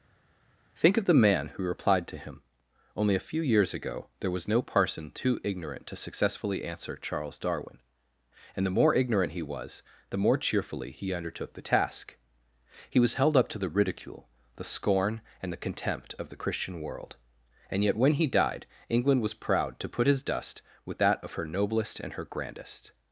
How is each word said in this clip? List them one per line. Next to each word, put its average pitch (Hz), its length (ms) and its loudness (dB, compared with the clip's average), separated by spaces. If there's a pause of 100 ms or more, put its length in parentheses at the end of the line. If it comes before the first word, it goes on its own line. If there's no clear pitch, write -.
(760)
Think 190 220 4
of 196 80 0
the 170 80 6
man 101 400 6
who 92 80 -4
replied 90 460 2
to 76 100 -10
him. 69 240 -12 (520)
Only 104 200 2
a - 160 -4
few 160 100 -2
years 107 320 4
ago 64 360 -6 (100)
there 92 120 -2
was 90 160 -4
no 110 140 2
parson 92 540 0
too - 320 0
ignorant 87 420 -6
to 95 100 -8
successfully - 680 -2
answer 82 320 -6
Charles 76 420 -6
Darwin; 85 400 -4 (800)
and 95 100 0
the 92 80 0
more 135 180 6
ignorant 110 380 2
he 82 120 -6
was 69 420 -8 (260)
the 98 60 -4
more 110 200 4
cheerfully 78 540 -2
he 92 240 -6
undertook 82 380 -6
the - 100 -14
task. - 540 0 (760)
He 131 80 2
was 120 160 4
held 147 220 2
up 123 140 4
to 104 80 -8
the 95 100 -2
ridicule, 92 580 -2 (300)
the - 80 -10
scorn, 101 560 0 (200)
and 90 120 -4
the - 100 -10
contempt - 560 -4
of 85 100 -6
the - 140 -12
Christian 90 380 -4
world, 67 340 -8 (560)
and 101 140 2
yet 101 120 2
when 139 180 4
he 151 120 2
died 85 400 0 (220)
England 123 340 2
was 107 120 -2
proud 76 440 0
to - 100 -6
put 120 200 0
his 139 160 0
dust - 360 -2 (240)
with - 140 -8
that 101 260 2
of 90 100 -10
her 82 120 -4
noblest 104 540 -2
and 82 140 -6
her - 120 -8
grandest. - 680 -10 (200)